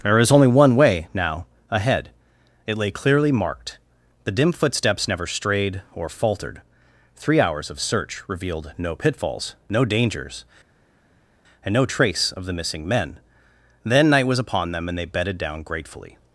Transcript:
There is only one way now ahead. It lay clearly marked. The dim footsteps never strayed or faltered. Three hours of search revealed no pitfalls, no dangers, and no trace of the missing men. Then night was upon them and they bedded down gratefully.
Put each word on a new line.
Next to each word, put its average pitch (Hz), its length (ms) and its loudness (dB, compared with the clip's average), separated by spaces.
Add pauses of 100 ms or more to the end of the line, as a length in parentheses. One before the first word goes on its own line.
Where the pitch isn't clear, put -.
There 104 140 4
is 117 140 6
only 143 160 8
one 127 280 6
way 107 380 4
now 85 340 -4 (240)
ahead. 104 400 -2 (560)
It 110 100 -4
lay 104 140 -2
clearly 147 420 2
marked. 92 460 -4 (460)
The 107 60 -2
dim 143 220 2
footsteps - 560 -2
never 87 180 -4
strayed 101 540 -2 (120)
or 82 160 -8
faltered. 101 520 -4 (560)
Three 151 240 2
hours 78 280 -2
of 71 120 -12
search - 480 -4
revealed 85 500 -6
no 85 160 -4
pitfalls, - 600 -4 (120)
no 117 160 2
dangers, 104 600 -2 (1200)
and 98 100 -4
no 127 120 4
trace - 460 0
of 92 160 -10
the 92 60 -6
missing 82 340 -6
men. 98 320 -2 (640)
Then 139 260 4
night 139 160 4
was 127 140 0
upon 90 320 -2
them 85 180 -6
and 90 80 -4
they 87 80 -4
bedded 90 320 -4
down 78 240 -6
gratefully. 78 560 -10 (180)